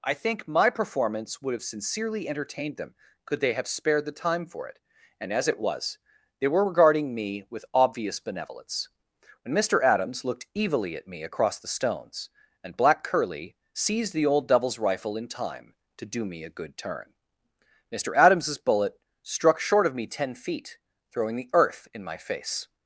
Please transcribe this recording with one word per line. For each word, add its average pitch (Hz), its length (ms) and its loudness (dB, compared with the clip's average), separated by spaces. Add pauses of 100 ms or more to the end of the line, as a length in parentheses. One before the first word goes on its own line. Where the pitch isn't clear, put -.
I 143 120 0
think 226 340 -4
my 165 220 4
performance 110 720 -2
would 135 120 -2
have 113 100 -6
sincerely 214 680 -6
entertained 143 480 -6
them - 180 -10 (300)
could 147 160 -2
they 131 120 2
have 123 140 -4
spared 151 380 0
the 147 80 -8
time 170 320 -2
for - 220 -10
it; - 120 -16 (400)
and 98 140 -6
as 135 160 2
it - 100 -2
was, 82 380 -4 (420)
they 135 80 0
were 175 180 2
regarding 156 520 6
me 101 340 -4
with 107 240 -8
obvious 120 460 2
benevolence, 78 720 -8 (540)
when 127 120 -4
Mister 208 260 2
Adams 113 420 2
looked 123 220 -4 (100)
evilly 107 400 0
at - 120 -12
me 85 160 -10
across 98 340 0
the - 100 -16
stones, 76 600 -4 (340)
and 87 140 -12
black 135 260 4
curly 90 520 -4 (180)
seized 214 400 -4
the 156 140 2
old 143 200 2
devil's 120 300 4
rifle 104 400 0
in 117 100 -6
time 69 460 -10 (240)
to - 80 -10
do 110 200 -4
me 85 180 -8
a 80 140 -14
good 80 200 -12
turn. 73 360 -10 (800)
Mister 113 240 -6
Adams's 156 440 6
bullet 104 400 2 (240)
struck - 360 2
short 202 280 2
of 131 80 -2
me 117 100 -4
ten 131 300 -6
feet, - 420 -8 (340)
throwing 113 260 -2
the 127 160 -8
earth 160 380 4
in 104 120 -14
my 82 140 -8
face. - 500 -8 (180)